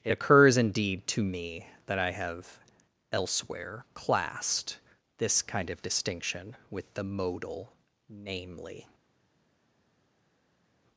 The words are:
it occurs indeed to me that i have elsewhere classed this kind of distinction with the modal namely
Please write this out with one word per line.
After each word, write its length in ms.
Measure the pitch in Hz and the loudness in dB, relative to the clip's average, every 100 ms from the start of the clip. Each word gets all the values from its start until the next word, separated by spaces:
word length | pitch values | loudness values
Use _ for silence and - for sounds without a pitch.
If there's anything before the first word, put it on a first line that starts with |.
it 100 | 113 | -2
occurs 460 | - - 143 139 123 | -2 8 10 10 8
indeed 500 | 113 104 101 92 - | 4 2 0 -2 -4
to 140 | - | -2
me 440 | 98 90 85 82 - - - | -2 -2 -6 -10 -14 -20 -4
that 120 | 98 | 0
i 140 | 90 | 0
have 460 | 92 87 85 - - - _ _ _ _ | -2 -6 -6 -12 -20 -20 _ _ _ _
elsewhere 720 | 104 92 - - - 87 107 - | -4 -2 -4 -6 -10 -10 -12 -16
classed 840 | - - 107 87 - - - - - _ _ _ - | -8 0 0 0 -6 -4 -4 -6 -14 _ _ _ -4
this 260 | 110 - | 0 0
kind 260 | - 104 87 | -2 -6 -4
of 140 | 87 | -8
distinction 720 | 92 - - 85 - 87 92 - - | -4 -4 -4 -4 -6 -8 -12 -18 -12
with 220 | 98 - | -12 -8
the 80 | - | -8
modal 720 | 98 98 92 90 85 82 95 _ _ _ - | -6 -2 -4 -4 -8 -10 -12 _ _ _ -20
namely 800 | 104 101 92 90 85 87 92 - _ _ _ _ _ _ _ _ _ _ _ _ _ _ _ _ _ _ _ _ | -14 -10 -8 -10 -12 -12 -14 -18 _ _ _ _ _ _ _ _ _ _ _ _ _ _ _ _ _ _ _ _